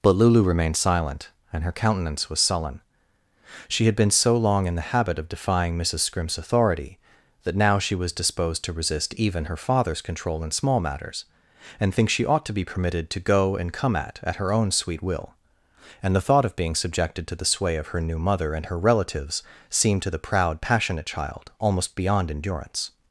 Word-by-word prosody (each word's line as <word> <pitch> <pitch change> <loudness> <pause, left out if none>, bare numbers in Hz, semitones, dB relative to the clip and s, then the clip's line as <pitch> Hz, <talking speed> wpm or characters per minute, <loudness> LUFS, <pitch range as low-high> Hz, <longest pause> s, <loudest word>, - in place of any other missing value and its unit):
But 100 -2 +7
Lulu 115 +3 +7
remained 85 -4 +1
silent, 80 -7 0 0.2
and 80 -1 -4
her 90 - -2
countenance 90 -7 -1
was - - -3
sullen. 80 -5 +2 0.9
She 115 - +1
had 110 -2 +4
been 105 -2 +3
so 115 +3 +7
long 100 -4 +2
in 85 -1 -2
the 85 -1 -5
habit 105 -10 +1
of 80 +2 -9
defying 90 -3 -1
Missus 85 -2 0
Scrimp's 85 0 -1
authority 110 +1 +1 0.5
that - - -3
now 100 0 +5
she 100 +1 -1
was 90 -2 -2
disposed 85 -2 -1
to 90 - -4
resist 80 -2 -1
even 100 -8 -1
her 80 +2 -7
father's 130 +4 0
control 80 -2 -6
in 80 - -7
small 130 - +2
matters, 75 -5 -6 0.5
and 100 -2 +1
think 110 +2 +3
she - - +2
ought 155 +1 +2
to 110 - -6
be 100 -3 -2
permitted 85 -3 -4
to - - -4
go 95 +1 +2
and 85 -2 -5
come - - 0
at - - -5
at - - -3
her 100 0 -1
own 110 -3 +2
sweet 85 -4 0
will, 90 -2 -5 0.7
and 95 0 +1
the 95 - +4
thought 140 +7 +5
of - - -4
being 80 -3 -3
subjected 85 0 -2
to - - -7
the - - -9
sway 80 - +2
of 75 - -6
her 85 - -4
new 80 0 -4
mother 85 -3 0
and 80 +3 -6
her 90 - -5
relatives 85 -7 +1 0.3
seemed 100 -4 +3
to 95 - -3
the 80 - -5
proud, 85 -6 0
passionate 95 -9 0
child - - -7
almost 95 -4 0
beyond 95 -2 0
endurance. 75 -1 -5
90 Hz, 205 wpm, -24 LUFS, 80-100 Hz, 0.9 s, But